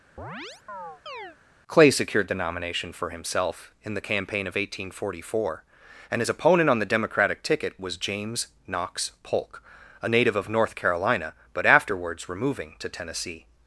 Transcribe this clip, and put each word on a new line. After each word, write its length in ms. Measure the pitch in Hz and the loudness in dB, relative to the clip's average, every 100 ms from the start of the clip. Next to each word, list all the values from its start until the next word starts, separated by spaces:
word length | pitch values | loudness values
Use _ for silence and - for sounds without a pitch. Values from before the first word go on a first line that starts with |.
| _ - - 202 381 698 - 587 415 381 605 494 381 311 _ _ _ | _ -16 -14 -12 -14 -16 -14 -12 -12 -14 -14 -12 -14 -16 _ _ _
Clay 220 | 175 151 | 8 8
secured 380 | - 107 107 92 | 8 0 0 0
the 80 | 95 | -2
nomination 560 | 85 87 87 87 90 | -2 -4 -6 -6 -8
for 180 | - 85 | -8 -8
himself, 640 | 85 - 98 90 - - _ | -6 -4 -2 -2 -4 -18 _
in 120 | 107 101 | -8 -8
the 140 | - | -2
campaign 360 | 104 95 104 95 | -4 -2 -4 -2
of 100 | 98 | -4
eighteen 360 | 101 - 95 | -6 -8 -12
forty 360 | - 104 85 - | -8 -8 -8 -4
four, 360 | 113 101 78 _ _ - - - | -2 -2 -4 _ _ -20 -20 -6
and 100 | 113 | -2
his 80 | 113 | -2
opponent 400 | - 151 180 156 | 2 4 6 6
on 100 | 117 | 2
the 60 | |
Democratic 580 | 101 113 107 - 101 85 | 2 0 0 2 2 2
ticket 380 | - 156 92 - | -2 -2 -2 -6
was 160 | 92 87 | -10 -6
James 520 | - 101 107 117 - _ - | -4 -4 -4 -6 -8 _ -6
Knox 460 | 92 90 - - _ | -4 -4 -6 -8 _
Polk, 400 | - 101 - - - - - - | -2 -2 -2 -16 -20 -20 -20 -6
a 60 | 104 | 2
native 280 | 117 117 | 4 4
of 140 | 104 92 | 2 0
North 260 | 110 110 | 0 0
Carolina, 600 | - 95 87 104 113 78 - - | 0 0 2 2 0 -2 -12 -10
but 140 | - 101 | 2 8
afterwards 600 | 143 - 92 87 85 - | 8 6 -4 -4 -8 -10
removing 460 | 90 135 123 80 - | -4 -2 -4 -10 -10
to 80 | 87 | -10
Tennessee. 580 | - 82 80 90 82 _ _ | -8 -8 -6 -8 -10 _ _